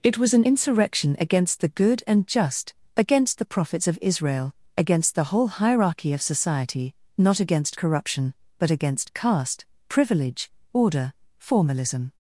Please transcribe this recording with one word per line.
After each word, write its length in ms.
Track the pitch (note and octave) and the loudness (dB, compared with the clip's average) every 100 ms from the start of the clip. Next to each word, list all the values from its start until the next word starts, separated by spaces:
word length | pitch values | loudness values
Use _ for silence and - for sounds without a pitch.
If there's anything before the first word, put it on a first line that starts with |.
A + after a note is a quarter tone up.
It 140 | A#3+ A3+ | 2 2
was 160 | B3 | 2
an 140 | A#3+ | 4
insurrection 720 | A#3 C4+ - A3 G#3 - D3 C#3+ | 4 2 2 0 0 0 -2 -2
against 400 | D#3+ F#3 F3+ - | 0 2 0 -2
the 100 | D#3+ | -4
"good 340 | - G3+ B3 | 0 0 0
and 220 | - G#3 F#3+ | 2 0 2
just," 480 | B3 D#3 - - _ - | 0 0 -4 -10 _ -6
against 440 | - G#3+ C#4 C4 - | -2 2 2 2 -2
the 100 | G#3+ | -4
"prophets 380 | - D#3+ E3+ F3+ | -2 -2 -2 -2
of 100 | E3+ | 0
Israel," 540 | F#3+ E3+ D3 C3+ C3 - - - | -2 0 -2 -2 -4 -10 -8 -4
against 380 | D#3+ E3 D#3+ | 2 2 2
the 80 | - | -2
whole 220 | C#3+ G3+ B3 | 0 0 0
hierarchy 680 | - G#3+ B3 F#3+ E3 D3+ | 0 2 4 2 0 -4
of 80 | C#3+ | -2
society, 720 | - D3+ F3 C#3+ B2+ C3 B2+ _ - - | -4 -4 -2 -2 -2 -6 -8 _ -10 2
not 220 | F#3+ G3 | 2 2
against 400 | F3+ D#3+ D3 - | 0 0 -2 -4
corruption, 560 | E3 D3+ - - C3 - - _ | -2 -2 -2 -4 -4 -6 -20 _
but 100 | E3 | -2
against 440 | D#3 D3 C3 - | 0 0 -4 -8
caste, 500 | - A#3+ F3+ B2+ - - _ _ | -4 0 0 -2 -8 -14 _ _
privilege, 640 | - C4+ F3+ C3 - - - - | 0 2 0 0 -6 -14 -16 -4
order, 400 | B3 A3+ D3+ C3 - - _ | 0 2 0 -4 -10 -20 _
formalism. 760 | - A#3 D#3 C3 B2+ B2+ B2+ _ _ | -2 0 2 0 -4 -6 -8 _ _